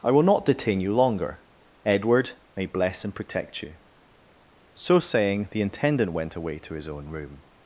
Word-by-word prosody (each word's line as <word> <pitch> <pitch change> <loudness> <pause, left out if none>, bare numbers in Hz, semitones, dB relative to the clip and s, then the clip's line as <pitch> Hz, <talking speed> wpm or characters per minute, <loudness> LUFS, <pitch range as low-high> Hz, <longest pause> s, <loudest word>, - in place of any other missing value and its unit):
I 120 - +3
will 145 +3 +7
not 200 +4 +4
detain 110 -8 +1
you 100 +3 -1
longer, 125 -6 +1 0.4
Edward: 115 +5 +3 0.2
may 95 - -3
bless 90 +1 0
and 100 - -6
protect - - -6
you!" - - -13 1.0
So 180 0 +4
saying, 105 -12 +2
the 110 - -2
intendant 115 +1 0
went 80 -1 -5
away 80 -3 -7
to 80 - -13
his 80 -1 -9
own 75 -1 -11
room. 70 -3 -12
100 Hz, 175 wpm, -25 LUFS, 80-125 Hz, 1.0 s, will